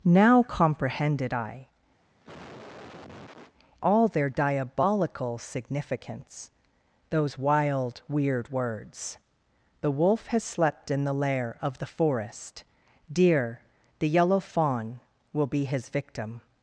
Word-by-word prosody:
Now 210 Hz, +8 st, +9 dB
comprehended 150 Hz, -, 0 dB
I, 125 Hz, +1 st, -6 dB, 2.1 s
all 215 Hz, +6 st, +5 dB
their 145 Hz, -7 st, 0 dB
diabolical 140 Hz, -, 0 dB
significance, 135 Hz, +3 st, -8 dB, 0.6 s
those 145 Hz, -4 st, -1 dB
wild 140 Hz, -3 st, +1 dB
weird 140 Hz, -3 st, -1 dB
words: 120 Hz, -5 st, -5 dB, 0.6 s
"The 150 Hz, -, +1 dB
wolf 180 Hz, +10 st, +2 dB
has 230 Hz, -2 st, 0 dB
slept 160 Hz, -6 st, -1 dB
in 140 Hz, 0 st, 0 dB
the 140 Hz, -, -1 dB
lair 135 Hz, -4 st, -2 dB
of 140 Hz, -4 st, -5 dB
the -, -, -6 dB
forest 135 Hz, -10 st, -3 dB, 0.5 s
deer 145 Hz, -9 st, +3 dB, 0.4 s
the 155 Hz, -, 0 dB
yellow 175 Hz, +4 st, +4 dB
fawn 130 Hz, -11 st, -2 dB, 0.3 s
will 150 Hz, -1 st, +1 dB
be 140 Hz, +1 st, -1 dB
his 130 Hz, -2 st, -4 dB
victim!" 120 Hz, -4 st, -7 dB
140 Hz, 105 wpm, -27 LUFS, 130-160 Hz, 2.1 s, Now